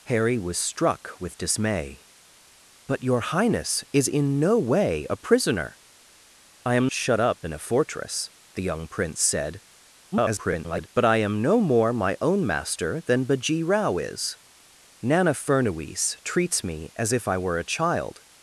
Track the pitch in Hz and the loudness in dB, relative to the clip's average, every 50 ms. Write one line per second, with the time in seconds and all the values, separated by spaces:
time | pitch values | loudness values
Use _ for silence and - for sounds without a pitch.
0 | _ - 127 110 113 117 127 117 87 87 87 - - - - - 165 156 104 - | _ 0 0 2 2 2 0 0 -2 -4 -4 -4 -4 -4 -2 0 0 0 0 -2
1 | - - - - 90 85 - - 90 80 - - 107 110 104 87 73 69 69 - | -8 -18 -12 -10 -10 -10 -8 -6 -2 -2 0 0 0 0 0 -2 -4 -6 -10 -16
2 | - - - - - - - - - - - - - - - - - - 135 - | -20 -20 -20 -20 -20 -20 -20 -20 -20 -20 -20 -20 -20 -20 -20 -20 -6 -4 -4 -2
3 | - 127 123 120 - - 151 175 226 233 143 87 73 - - - - - - 143 | 0 0 0 0 0 0 0 2 2 2 2 0 0 -2 -4 -4 -4 2 2 2
4 | 131 - - 147 143 139 139 139 151 185 233 233 160 110 139 196 196 113 82 76 | 2 4 2 2 2 2 2 2 4 4 4 2 2 2 2 2 4 2 0 -2
5 | 71 - 101 - - - 226 254 - 175 120 87 71 58 - - - - - - | -2 -4 -6 -6 4 4 4 4 4 2 0 0 -2 -4 -8 -16 -20 -20 -20 -20
6 | - - - - - - - - - - - - - 123 123 123 127 131 - - | -20 -20 -20 -20 -20 -20 -20 -20 -20 -20 -20 -8 -2 0 2 4 2 2 0 -2
7 | - - 117 104 113 123 - - - 82 78 76 - - 117 127 156 - - - | 0 2 2 4 4 2 0 0 -4 -8 -8 -8 -4 0 2 2 2 0 -4 -10
8 | - - - - - - - - - - - 104 92 90 78 80 82 78 - - | -8 -6 -6 -6 -8 -8 -12 -20 -20 -12 -8 -4 -4 -2 -2 -4 -6 -6 -4 -4
9 | 92 80 - - - - - 82 71 76 85 101 - - - - - - - - | -4 -4 -2 -2 -2 0 0 0 -2 -4 -6 -10 -18 -20 -20 -20 -20 -20 -20 -20
10 | - - 185 147 117 104 107 - - 98 90 82 73 82 80 85 78 - _ 120 | -12 -4 0 0 2 2 0 -2 -2 -2 -2 -2 -4 -6 -6 -6 -8 -2 _ 2
11 | 110 113 110 110 107 101 107 104 110 147 208 247 214 156 123 117 110 113 123 117 | 4 4 4 4 2 0 0 0 2 2 2 2 4 4 4 4 4 2 2 0
12 | 92 98 92 - - 151 190 208 165 104 78 71 73 - - - 90 80 107 160 | 0 0 0 0 0 0 0 0 0 0 -2 -2 -2 -6 -6 -4 -4 -4 -4 -4
13 | - - 123 131 131 123 139 131 123 - 160 165 165 160 196 214 202 143 98 85 | 0 0 2 2 2 0 0 0 0 -2 -2 -2 0 0 0 0 2 0 0 -2
14 | 67 50 - - - - - - - - - - - - - - - - - - | -4 -4 -6 -6 -8 -8 -8 -10 -20 -20 -20 -20 -20 -20 -20 -20 -20 -20 -16 -6
15 | - 120 151 180 185 170 135 - - - 139 135 127 107 85 80 76 - 92 - | 0 2 2 4 4 2 0 0 0 2 2 4 2 2 0 -2 -6 -8 -6 -4
16 | - - - - - - - 180 180 170 - - - 92 80 78 80 73 - - | -4 -4 -4 -6 -10 -4 -2 -2 0 0 -2 -4 -2 -4 -6 -6 -8 -10 -6 -4
17 | 117 104 123 120 - 107 92 92 90 92 85 85 85 - - - 165 175 160 101 | -2 0 0 0 0 0 -2 0 0 0 -2 -2 -2 -4 -4 -2 0 0 0 -2
18 | 65 50 - - - - - - | -2 -4 -8 -14 -20 -20 -20 -20